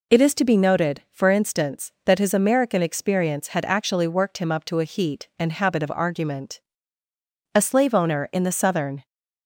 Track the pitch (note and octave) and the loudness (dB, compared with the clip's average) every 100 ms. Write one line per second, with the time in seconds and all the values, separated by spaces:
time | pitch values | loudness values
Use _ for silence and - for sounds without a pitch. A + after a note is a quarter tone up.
0 | _ A#3 C#4+ - B3 G#3 F#3+ F#3 D#3 C#3+ | _ 6 6 2 2 4 4 2 0 -4
1 | _ - F#3+ G3+ G#3+ - D3 C3+ - _ | _ 0 2 2 0 -4 -4 -6 -16 _
2 | - F#3 G3+ G3 G3 B3+ A#3+ F#3+ E3+ - | 0 2 2 2 2 2 0 0 -2 -4
3 | - G3 E3 D3 - F3+ - G3+ - F#3 | -2 0 0 -4 -4 -6 -2 -4 -2 -2
4 | E3 F3 G3 - E3 D#3+ - E3 D#3+ - | 0 0 -2 -4 -4 -4 -4 -4 -4 -4
5 | E3 C3+ - - E3+ D#3+ G3 D#3 D3 - | -4 -4 -14 -6 -6 -2 -2 -2 -4 -4
6 | F3 F3 D#3 C#3 C3+ - _ _ _ _ | -4 -4 -6 -6 -10 -16 _ _ _ _
7 | _ _ _ _ _ G#3 - C4 C#4 A3 | _ _ _ _ _ 0 2 2 2 2
8 | E3 D3 C#3+ F#3 F3+ - G3 F3 C#3 C#3 | 2 -2 -2 -2 -2 0 0 0 -4 -8
9 | _ _ _ _ | _ _ _ _